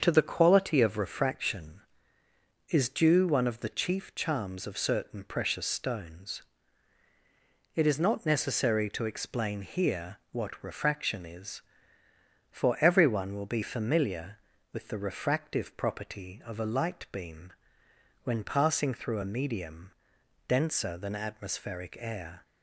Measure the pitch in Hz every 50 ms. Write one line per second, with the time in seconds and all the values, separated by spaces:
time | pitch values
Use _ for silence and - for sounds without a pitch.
0 | - 175 151 156 - - - - 165 170 190 196 196 - - 139 117 104 107 104
1 | 98 - - - 143 131 - - - - - 95 80 76 80 98 - _ _ _
2 | _ _ _ _ _ _ _ _ _ _ _ _ _ - - 151 127 - _ -
3 | 170 160 170 180 185 175 151 131 123 123 113 - - - - - - - 185 190
4 | - - _ - - - 151 127 104 95 92 92 - 107 98 - - - 123 107
5 | - - - 101 98 _ - 123 107 - - - - - - - - 135 120 107
6 | 90 82 80 85 98 - - - - _ _ _ _ _ _ _ _ _ _ _
7 | _ _ _ _ _ _ _ _ _ _ _ _ _ _ _ 165 151 151 139 135
8 | 165 202 233 220 - 156 151 - - 147 - - - 120 110 110 107 101 - -
9 | 117 110 - - - - - 123 113 104 104 101 98 - - 180 185 147 98 87
10 | 85 87 98 - _ _ - 120 110 - - - - 92 - - - 147 147 -
11 | - - - 95 87 82 85 87 101 - - - _ _ _ _ _ _ _ _
12 | _ _ _ _ _ _ _ _ _ _ - - - 127 - - 147 175 175 190
13 | 170 127 107 98 92 95 101 101 101 101 120 113 104 - - 123 107 113 147 170
14 | 143 104 90 80 82 95 104 - _ _ _ _ _ _ - 113 - - - 101
15 | 101 95 - - - 143 147 156 - _ - 127 98 - _ - - 117 - -
16 | 101 _ - 101 92 92 95 123 - 117 110 107 110 110 113 131 156 180 180 -
17 | - _ - 101 87 82 80 80 87 95 - _ _ _ _ _ _ _ _ _
18 | _ _ _ _ _ - 117 110 104 - - 143 147 160 156 - - 135 120 -
19 | - - 113 104 98 98 101 123 143 139 120 95 87 80 78 82 87 92 _ _
20 | _ _ _ _ _ _ _ _ _ - 123 131 156 156 - - - 95 87 87
21 | 95 101 104 104 107 107 107 - 104 92 - - - 107 92 90 90 90 - -
22 | 117 113 113 98 85 82 90 87 - _ _ _